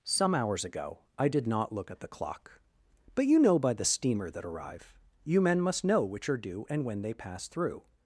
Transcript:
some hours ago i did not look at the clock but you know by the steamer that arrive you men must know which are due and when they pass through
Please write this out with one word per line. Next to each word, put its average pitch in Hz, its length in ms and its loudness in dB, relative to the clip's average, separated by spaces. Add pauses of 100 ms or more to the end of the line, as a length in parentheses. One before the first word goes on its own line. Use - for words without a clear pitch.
some 190 300 2
hours 107 320 0
ago 73 340 -8 (180)
i 135 100 2
did 135 200 2
not 110 240 0
look 101 200 -8
at 92 80 -16
the - 80 -12
clock - 540 -10 (520)
but 269 140 2
you 311 120 8
know 196 200 8
by 131 140 2
the 104 120 -4
steamer 104 460 0
that 85 140 -10
arrive 82 520 -12 (260)
you 175 180 4
men 175 200 4
must 185 220 0
know 190 200 4
which 101 260 -6
are 139 80 0
due 104 320 -8
and 147 160 -2
when 104 160 -4
they 107 120 -6
pass 95 340 -12
through 156 360 -6 (220)